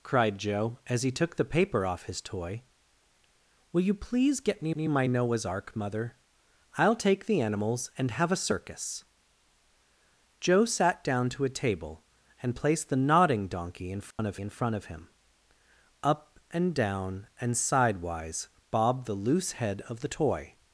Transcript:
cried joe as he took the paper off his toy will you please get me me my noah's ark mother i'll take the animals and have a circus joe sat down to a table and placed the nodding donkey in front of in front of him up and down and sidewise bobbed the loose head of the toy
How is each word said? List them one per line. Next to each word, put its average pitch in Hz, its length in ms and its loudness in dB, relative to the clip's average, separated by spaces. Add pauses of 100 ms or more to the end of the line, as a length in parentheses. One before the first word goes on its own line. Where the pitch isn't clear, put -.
cried 110 340 2
joe 104 500 -2
as 123 160 0
he 131 80 0
took 165 240 -2
the 156 100 2
paper 156 400 0
off 90 200 -4
his - 160 -8
toy 92 420 -8 (1080)
will 175 100 2
you 190 120 2
please 247 460 0
get - 220 -2
me 160 140 -2
me 156 120 -2
my 139 200 2
noah's 120 400 2
ark 95 300 -6
mother 107 420 -4 (600)
i'll 208 200 4
take 196 300 0
the 196 140 2
animals 107 560 -2
and 131 160 -2
have 165 180 0
a 185 60 2
circus - 680 -6 (1400)
joe 190 240 6
sat 185 380 2
down 123 280 2
to 135 140 -2
a 131 40 0
table 82 560 -4 (380)
and 123 140 -2
placed 156 320 0
the 139 80 0
nodding 139 500 4
donkey 90 440 -6
in 98 100 -6
front - 260 -6
of 98 120 -4
in 101 100 -6
front 113 260 -2
of 101 120 -6
him 85 240 -14 (920)
up - 380 -2 (120)
and 175 220 0
down 98 540 -2 (120)
and 120 160 0
sidewise 87 920 0 (220)
bobbed 120 340 2
the 110 100 -4
loose 135 380 0
head 104 280 -2
of 117 180 -10
the - 80 -8
toy 98 480 -2 (180)